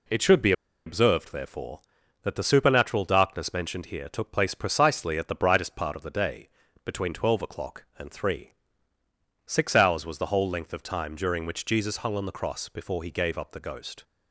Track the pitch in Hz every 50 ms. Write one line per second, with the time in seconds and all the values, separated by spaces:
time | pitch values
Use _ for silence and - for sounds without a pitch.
0 | _ _ 110 107 - - 190 143 110 101 92 _ _ _ _ _ _ 80 78 92
1 | 117 117 87 80 - - - 71 67 - - 73 65 60 69 - _ _ _ _
2 | _ _ _ _ _ 101 - - 98 - 143 139 - 143 131 123 117 - - 107
3 | 95 - 95 95 95 - - 87 82 - - 90 85 82 - 92 85 - - 76
4 | 69 71 - - 110 _ - - 98 92 - _ - 101 - - 147 156 - -
5 | - 85 78 80 82 - 95 - 92 90 92 95 87 - _ - 87 76 73 -
6 | - 76 - 101 101 78 62 57 57 _ _ _ _ _ _ _ _ - - -
7 | 95 87 80 - - 113 113 98 85 - - - 69 65 _ - _ _ _ -
8 | 73 71 - - - 98 85 67 - _ _ _ _ _ _ _ _ _ _ _
9 | _ _ _ _ _ _ _ _ _ - - - 156 - - 120 98 92 85 78
10 | 73 82 80 - 92 85 101 98 98 92 90 87 80 _ - 82 _ - 95 87
11 | 78 78 78 80 95 90 87 85 82 82 82 - - - 113 110 101 107 - -
12 | - 113 104 101 98 95 - - - 78 64 - - - _ 87 - - 95 87
13 | 82 87 - - 90 85 80 78 78 _ - 80 - 85 69 - - - - -
14 | - _ _ _ _ _